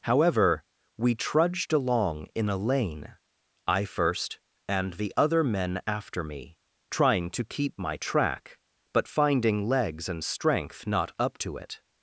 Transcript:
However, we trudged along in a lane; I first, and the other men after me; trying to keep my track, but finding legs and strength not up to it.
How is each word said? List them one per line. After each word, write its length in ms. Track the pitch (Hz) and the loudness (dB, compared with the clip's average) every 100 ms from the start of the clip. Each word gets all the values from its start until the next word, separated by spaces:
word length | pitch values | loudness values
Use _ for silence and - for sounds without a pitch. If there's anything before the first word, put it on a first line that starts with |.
However, 600 | - 127 170 113 95 78 _ _ _ - | 2 4 4 6 4 4 _ _ _ 0
we 180 | 120 | 0
trudged 580 | 113 - 151 175 180 - | 0 0 2 2 0 0
along 540 | 151 127 120 95 78 80 | 0 2 2 2 -2 -6
in 140 | - 104 | -2 0
a 80 | 95 | 0
lane; 580 | 107 135 98 78 - - _ _ _ _ - | 0 0 0 -4 -12 -18 _ _ _ _ -2
I 180 | 92 | 0
first, 540 | 101 - 87 90 - - _ _ - | -2 0 0 0 -8 -10 _ _ -4
and 260 | 95 95 | -2 -2
the 200 | 87 104 | -4 -4
other 280 | - 147 165 | 0 2 2
men 380 | 147 101 90 92 | 2 0 0 -2
after 380 | - 104 - 90 | -4 -6 -6 -6
me; 340 | 80 71 67 80 _ _ _ | -6 -8 -12 -20 _ _ _
trying 400 | - 139 101 87 | 0 2 2 -2
to 120 | - | -6
keep 300 | 117 - 143 - | -6 -4 -4 -4
my 200 | 82 76 | -6 -6
track, 640 | - 151 101 65 - - _ _ _ | -2 0 0 -4 -12 -20 _ _ _
but 160 | 117 - | -2 0
finding 600 | - 147 135 110 104 104 | 0 2 4 2 0 0
legs 420 | 131 98 78 80 | 0 0 -4 -6
and 140 | 85 | -6
strength 640 | - - 156 117 73 - - | -6 -2 0 0 -2 -8 -2
not 260 | 101 85 - | -2 -2 -2
up 180 | 123 - | -4 -2
to 180 | 92 71 | -8 -8
it. 240 | 90 - _ _ | -10 -16 _ _